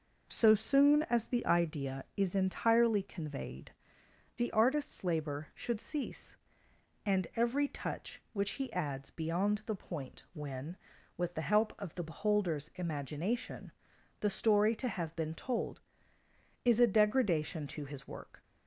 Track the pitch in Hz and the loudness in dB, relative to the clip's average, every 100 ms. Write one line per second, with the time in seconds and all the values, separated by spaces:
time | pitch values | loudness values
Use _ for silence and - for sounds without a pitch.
0 | _ _ _ - 220 214 - 277 285 302 | _ _ _ 4 6 6 4 6 6 4
1 | - 240 - 240 - 175 170 151 135 135 | 2 0 0 -2 2 2 2 -2 -4 -4
2 | - - 190 196 190 - 226 226 233 214 | -8 -2 0 2 -2 0 2 4 4 0
3 | 190 - 156 139 131 131 139 _ _ _ | -2 -8 -6 -6 -6 -10 -14 _ _ _
4 | _ _ _ - 233 214 240 294 - - | _ _ _ -4 0 4 2 2 -4 -4
5 | 180 160 151 143 151 - - 220 - 294 | 0 0 -2 -6 -8 -8 -4 -4 -2 -4
6 | - - - - _ _ _ _ _ _ | -4 -6 -12 -14 _ _ _ _ _ _
7 | 208 190 180 - 233 262 285 - 180 - | 0 0 0 0 0 0 -2 -2 -4 -4
8 | - - _ 208 202 - 262 - 147 139 | -8 -14 _ -4 -4 -2 -4 -2 -2 -4
9 | - - 160 170 208 208 - 208 - 160 | -8 -6 -2 0 0 0 -2 -8 -4 -6
10 | 131 - - 156 147 131 143 180 - - | -6 -12 -14 -8 -6 -6 -6 -10 -16 -20
11 | _ - 175 - 143 208 220 - 180 - | _ -4 -2 -2 2 2 2 -6 -8 -6
12 | 160 - 214 208 180 151 - - 170 147 | -8 -2 2 2 2 -2 -4 -4 -2 -2
13 | 143 147 180 240 - 127 156 _ _ _ | -4 -2 0 -2 -4 -10 -10 _ _ _
14 | _ _ 208 - 226 208 214 226 247 - | _ _ -2 2 4 6 4 2 -2 -2
15 | 160 - 156 165 - 233 135 - _ _ | -4 -2 -4 -4 -2 -2 -2 -8 _ _
16 | _ _ _ _ _ _ 247 220 240 214 | _ _ _ _ _ _ 2 4 6 6
17 | 208 262 202 160 151 160 147 - 135 139 | 4 4 2 2 0 -4 -6 -6 -6 -8
18 | - - - - _ _ | -8 -10 -10 -20 _ _